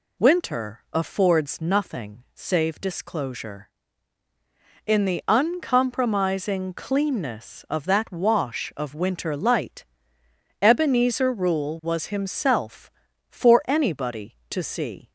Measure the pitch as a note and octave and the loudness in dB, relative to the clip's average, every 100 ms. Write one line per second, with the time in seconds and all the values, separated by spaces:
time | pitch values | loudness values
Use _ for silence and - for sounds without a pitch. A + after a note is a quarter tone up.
0 | _ _ A3+ F4+ - C3 G#2+ A2+ _ D#3+ | _ _ 4 4 0 -6 -6 -10 _ -4
1 | E3 - F#3 E3 D3 - E3 G3 - C3+ | -2 2 4 4 0 -6 0 0 -2 -10
2 | G#2 G#2 - - - E3+ D#3+ - F#3+ - | -10 -14 -20 -18 -2 0 0 -2 -6 -6
3 | - E3 C3+ B2 A2+ G2+ G2+ _ _ _ | -8 -4 -4 -6 -10 -12 -18 _ _ _
4 | _ _ _ _ _ _ _ _ - G#3+ | _ _ _ _ _ _ _ _ 0 2
5 | G3 F3+ - A3+ D#4+ F4+ - B3+ C4 B3+ | 2 0 2 2 2 -4 0 2 2 0
6 | A#3+ G3+ F#3+ F#3+ G#3 F#3+ F#3 F3+ - C4+ | 0 0 0 -2 -2 -4 -4 -8 -2 0
7 | D4+ B3 C#3+ A2 - - - D#3 D3+ G3+ | 2 -2 -4 -8 -14 -20 -6 -4 0 0
8 | A3 E3+ G3 G#3+ B2 - - - D3 D3+ | -2 -2 2 2 0 -6 -10 -8 -8 -4
9 | F#3 F3+ E3 D3 G#3 A3 C3 - - _ | -4 -2 -4 -2 0 0 -2 -14 -20 _
10 | _ _ _ _ _ _ G#3 A#3 D4+ B3 | _ _ _ _ _ _ 4 4 4 2
11 | B3 - B3+ A3 F3+ D#3+ D3 D#3+ D#3+ E3 | 0 0 -2 0 0 0 -2 -4 -2 -2
12 | - G3+ G3 - C#4 G#3 A2 - - _ | -2 -4 -4 -2 2 2 0 -12 -20 _
13 | _ _ _ - B3 A#3 - D4+ B3+ C#3 | _ _ _ 4 6 6 4 0 0 0
14 | B2 A2+ G#2 _ _ F#3+ - - C3+ G2+ | -4 -4 -10 _ _ -6 -6 -6 -6 -8
15 | - | -14